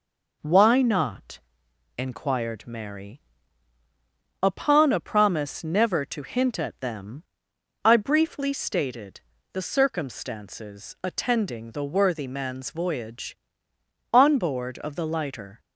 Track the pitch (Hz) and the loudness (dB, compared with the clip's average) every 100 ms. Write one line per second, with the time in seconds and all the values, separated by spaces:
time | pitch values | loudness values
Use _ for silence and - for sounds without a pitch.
0 | _ _ _ _ 151 180 214 254 247 202 | _ _ _ _ 4 6 8 6 4 2
1 | 127 92 - - _ _ _ _ _ - | 0 -4 -16 -20 _ _ _ _ _ -8
2 | 131 120 143 131 117 110 - 117 107 101 | -8 -4 -2 0 -2 -6 -8 -8 -8 -10
3 | 101 131 _ _ _ _ _ _ _ _ | -12 -16 _ _ _ _ _ _ _ _
4 | _ _ _ _ 196 - - 294 311 185 | _ _ _ _ -2 0 4 4 6 2
5 | - 208 208 165 147 - 160 180 226 175 | 0 2 4 2 -4 -6 -2 0 2 0
6 | 139 - 135 247 262 202 131 - 127 107 | -4 -8 -4 0 0 0 -6 -4 -6 -4
7 | 98 131 _ _ _ _ _ _ 220 233 | -8 -12 _ _ _ _ _ _ 4 4
8 | 208 302 320 - 277 277 - 185 135 120 | 4 2 2 -2 -4 -4 -4 -2 -2 -6
9 | 98 - _ _ _ 190 - - 269 - | -12 -16 _ _ _ -8 -2 2 2 0
10 | 139 - - 107 104 - 107 101 - - | -6 -8 -8 -8 -8 -12 -12 -12 -16 -8
11 | 185 - - 233 190 113 113 127 143 175 | -6 -4 0 0 0 -4 -6 -6 -2 2
12 | 196 156 131 135 131 127 127 165 180 143 | 2 2 -4 -4 -4 -6 -8 -4 -2 -2
13 | 113 117 - - _ _ _ _ _ _ | -6 -10 -12 -14 _ _ _ _ _ _
14 | _ 240 285 285 175 127 123 127 151 147 | _ 6 6 4 0 -2 -4 -6 -6 -4
15 | 160 160 143 - 98 110 _ | -2 -2 -4 -6 -14 -16 _